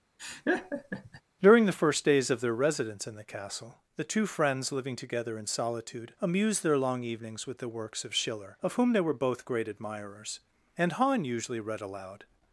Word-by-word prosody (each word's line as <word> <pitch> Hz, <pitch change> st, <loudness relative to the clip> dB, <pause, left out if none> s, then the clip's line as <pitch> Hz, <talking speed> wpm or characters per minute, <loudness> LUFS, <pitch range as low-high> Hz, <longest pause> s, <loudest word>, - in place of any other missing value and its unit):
During 220 Hz, +4 st, +11 dB
the 190 Hz, -, +4 dB
first 155 Hz, -3 st, +2 dB
days 140 Hz, -4 st, +5 dB
of 125 Hz, -3 st, +1 dB
their 120 Hz, -2 st, +1 dB
residence 120 Hz, -7 st, -1 dB
in 115 Hz, -, -12 dB
the 105 Hz, -, -15 dB
castle, 100 Hz, +3 st, -10 dB, 0.2 s
the 155 Hz, -, -4 dB
two 215 Hz, +7 st, +1 dB
friends, 140 Hz, -7 st, 0 dB
living 135 Hz, -1 st, -4 dB
together 120 Hz, -2 st, -5 dB
in 110 Hz, -, -12 dB
solitude, 115 Hz, +1 st, -4 dB
amused 200 Hz, +2 st, +2 dB
their 150 Hz, -4 st, +4 dB
long 130 Hz, -2 st, 0 dB
evenings 115 Hz, -2 st, -7 dB
with 130 Hz, -2 st, -10 dB
the 125 Hz, -, -6 dB
works 110 Hz, -1 st, -7 dB
of -, -, -10 dB
Schiller, 100 Hz, -2 st, -2 dB
of 185 Hz, -1 st, -2 dB
whom 245 Hz, 0 st, +4 dB
they 210 Hz, -, +4 dB
were 160 Hz, -5 st, +1 dB
both 130 Hz, -3 st, -2 dB
great 115 Hz, -3 st, -2 dB
admirers; 105 Hz, -1 st, -9 dB, 0.4 s
and 175 Hz, +1 st, +2 dB
Hahn 260 Hz, -2 st, +3 dB
usually 120 Hz, -2 st, -4 dB
read 110 Hz, 0 st, -6 dB
aloud. 100 Hz, 0 st, -11 dB
120 Hz, 180 wpm, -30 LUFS, 110-155 Hz, 0.4 s, During